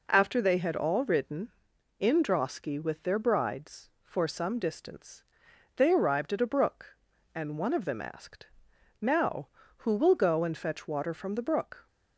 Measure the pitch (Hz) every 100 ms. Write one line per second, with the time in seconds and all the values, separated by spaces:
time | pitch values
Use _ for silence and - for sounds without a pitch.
0 | - 196 202 247 196 180 170 156 156 202
1 | 262 160 - 151 226 _ _ _ _ _
2 | 202 330 294 175 127 - - 143 160 151
3 | 180 208 240 190 113 127 151 - - _
4 | _ - 160 - 175 233 170 - - -
5 | - - _ _ _ _ _ - 285 359
6 | 165 143 147 202 240 277 233 _ - _
7 | _ _ _ 165 151 151 202 330 165 113
8 | 69 - - - - - - _ _ _
9 | 220 320 277 - 143 _ - _ 233 208
10 | 320 381 185 160 170 160 165 151 - 147
11 | 156 160 196 214 240 294 - - _ _
12 | _